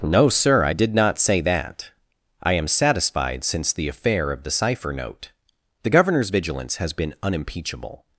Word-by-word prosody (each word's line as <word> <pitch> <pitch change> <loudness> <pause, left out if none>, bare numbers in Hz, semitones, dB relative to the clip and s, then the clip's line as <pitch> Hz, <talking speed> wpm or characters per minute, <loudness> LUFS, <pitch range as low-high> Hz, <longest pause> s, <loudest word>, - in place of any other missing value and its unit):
"No, 120 - +5
sir, 135 +3 +4
I - - +1
did 110 0 0
not 110 -2 +3
say 95 -4 +4
that. 90 -3 -3 0.5
I 90 - +1
am 80 -4 0
satisfied 65 -3 +1
since - - 0
the - - -5
affair 70 - -1
of 70 -1 -8
the 75 - -9
cipher 110 - -1
note 65 -2 -11 0.5
the - - -2
governor's 160 - +4
vigilance 80 -11 -3
has 80 -2 -5
been 80 -3 -6
unimpeachable. 95 -7 -7
85 Hz, 170 wpm, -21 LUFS, 75-110 Hz, 0.5 s, No